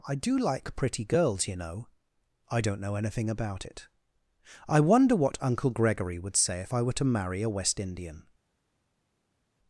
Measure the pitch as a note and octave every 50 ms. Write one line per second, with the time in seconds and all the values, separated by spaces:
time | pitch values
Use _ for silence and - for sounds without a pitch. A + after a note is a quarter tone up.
0 | - - C#3+ C#3 - A#3 C4 C4+ B3 E3 C3+ - - - - - C#3 A#2+ - -
1 | G#2+ - A#2 E3 F3 C3+ G2+ F#2 - - F#2+ F2+ F2 E2 E2 G#2 A#2+ - _ _
2 | _ _ _ _ _ _ _ _ _ _ - A#2+ A2 A2 G2+ - F#2 G2+ G#2 G#2
3 | G#2+ G#2+ - B2+ A2+ A2 A2+ G#2+ A#2 G#2 G2 F#2 - - - - - _ _ _
4 | _ _ _ _ _ _ _ _ _ - - - - - D3+ D3+ D3 D#3+ G#3+ B3+
5 | C4+ B3 B3 F#3 C#3 C3 - - - C3 A#2+ - - C3+ A2 - A2+ A2 G#2 -
6 | G2 F2+ F2 E2+ F2 G2+ - - - - F#2 F2 F#2+ - C3 A#2+ A#2+ B2+ B2+ -
7 | C#3 C3 A#2+ G#2+ F#2 F2+ F#2 F#2+ A2 A2+ G#2 G2 F#2 - - - G2+ F#2 F2+ F2+
8 | F2+ E2 D2+ E2 - _ _ _ _ _ _ _ _ _ _ _ _ _ _ _
9 | _ _ _ _ _ _ _ _ _ _ _ _ _